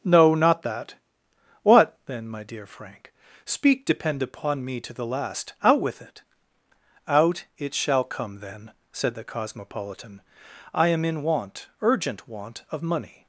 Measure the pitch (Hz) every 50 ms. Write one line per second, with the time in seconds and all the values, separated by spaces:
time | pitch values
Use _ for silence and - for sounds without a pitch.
0 | _ 190 175 170 160 160 160 156 156 165 165 - - 120 107 117 143 - - _
1 | _ _ _ _ _ _ _ _ _ _ _ _ _ 202 226 233 165 - _ _
2 | _ - 131 117 113 113 110 107 110 107 117 107 104 98 - - 110 95 101 -
3 | - - _ _ _ - - - _ - - - - 277 269 269 _ - 160 -
4 | - 160 143 135 139 135 - - - 147 147 139 127 131 131 120 - - 120 -
5 | 120 117 123 139 135 104 95 - - - - _ - 214 285 269 170 127 - -
6 | 120 - _ - _ _ _ _ _ _ _ _ _ _ _ _ _ _ _ _
7 | _ - 143 151 160 170 175 - - _ _ _ 147 143 - - - - 139 131
8 | 127 - - - 120 101 101 101 104 98 101 107 107 110 _ _ _ _ _ -
9 | - 123 113 117 110 - - 120 110 104 - 113 101 _ - 110 101 101 95 -
10 | - 110 101 98 _ _ _ - - - - - - - - 175 165 170 170 160
11 | 160 165 165 151 139 160 160 131 101 98 _ - - _ _ _ - 226 262 196
12 | - 143 110 - - - 113 104 101 113 120 - _ _ - 143 156 165 170 151
13 | 104 - - _ _